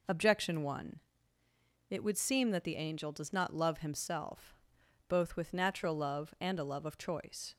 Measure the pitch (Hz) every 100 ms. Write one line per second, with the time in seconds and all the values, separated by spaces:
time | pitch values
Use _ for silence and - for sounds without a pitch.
0 | - 165 208 208 - 160 143 135 78 -
1 | _ _ _ _ _ _ _ _ _ 190
2 | 208 190 - 269 240 185 170 156 156 156
3 | 151 151 151 196 180 156 165 156 156 147
4 | - 165 - - - - _ _ _ _
5 | _ 180 170 - 160 180 185 - 175 156
6 | 143 143 151 - 180 185 143 143 156 -
7 | - 156 - - -